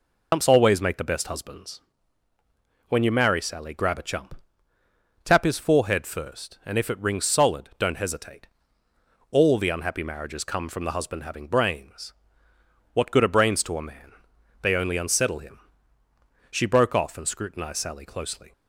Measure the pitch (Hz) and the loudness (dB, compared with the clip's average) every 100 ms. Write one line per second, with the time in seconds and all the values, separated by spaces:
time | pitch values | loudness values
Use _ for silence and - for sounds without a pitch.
0 | _ _ _ - - 127 113 95 92 - | _ _ _ 0 6 8 8 4 0 -2
1 | 82 82 - 82 - - - - _ _ | -4 -4 -4 -8 -10 -18 -18 -20 _ _
2 | _ _ _ _ _ _ _ _ _ 120 | _ _ _ _ _ _ _ _ _ 2
3 | 117 117 120 87 - 85 76 76 92 85 | 2 4 2 2 -2 -10 -12 -4 -2 -2
4 | - 80 67 - _ _ _ _ _ _ | -6 -8 -10 -18 _ _ _ _ _ _
5 | _ _ - 170 160 - - 151 104 95 | _ _ 2 2 4 -2 4 4 4 -2
6 | - - 71 - - - - 107 - 98 | -2 -10 -10 -14 -18 -16 -4 -2 -2 -2
7 | 101 98 - - 139 76 - _ 92 82 | -2 -2 0 4 2 2 -12 _ -4 -2
8 | 95 80 - - - _ _ _ _ _ | -6 -8 -14 -20 -20 _ _ _ _ _
9 | _ _ _ 131 156 120 95 82 85 82 | _ _ _ 4 6 4 0 -2 -4 -4
10 | 78 76 76 76 - 95 85 92 85 85 | -8 -8 -10 -10 -6 -6 -6 -6 -4 -4
11 | 82 82 80 76 73 120 110 76 67 - | -6 -10 -10 -14 -2 0 0 -4 -14 -18
12 | - _ _ _ _ _ _ _ _ - | -18 _ _ _ _ _ _ _ _ -2
13 | 120 135 110 107 110 98 - 80 78 69 | 2 4 4 4 4 2 -4 -6 -8 -14
14 | - - _ _ _ _ 98 92 92 87 | -20 -20 _ _ _ _ 0 0 0 -2
15 | 85 - 127 78 73 - _ _ _ _ | -2 -2 -2 -4 -12 -20 _ _ _ _
16 | _ _ _ _ _ - 117 123 120 113 | _ _ _ _ _ -4 2 4 4 2
17 | 76 - 78 - 101 - 76 - 85 73 | -2 -6 -8 -8 -10 -8 -8 -8 -8 -10
18 | 71 95 78 - - _ | -12 -10 -10 -12 -16 _